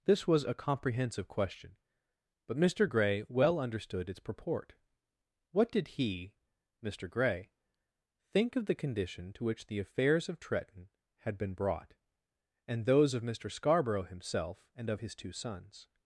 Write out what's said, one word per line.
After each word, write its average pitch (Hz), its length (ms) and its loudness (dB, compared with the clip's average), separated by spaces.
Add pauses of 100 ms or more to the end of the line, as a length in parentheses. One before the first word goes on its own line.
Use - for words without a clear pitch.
This 196 220 4
was 156 180 4
a 120 100 -2
comprehensive 123 720 -2
question, - 480 -4 (680)
but 117 100 -4
Mister 180 300 4
Grey 104 440 2
well 147 300 4
understood 110 500 -4
its 95 120 -10
purport. - 540 -6 (760)
What 214 220 2
did - 260 -2
he, 98 380 -2 (440)
Mister 101 280 -8
Grey, 101 420 -2 (800)
think 226 240 2
of 233 120 -2
the 175 100 0
condition 98 580 -4
to - 100 -6
which 110 220 -2
the 104 140 -4
affairs 139 480 2
of 175 100 -8
Tretton - 520 -6 (260)
had 107 200 -4
been 98 180 -4
brought, 92 400 -2 (760)
and 117 180 -2
those 139 280 6
of 117 100 -2
Mister 113 260 -6
Scarborough 120 580 2
himself 90 680 -6
and 117 120 -6
of 107 120 -2
his 110 160 -10
two - 180 -12
sons? 101 560 -12 (160)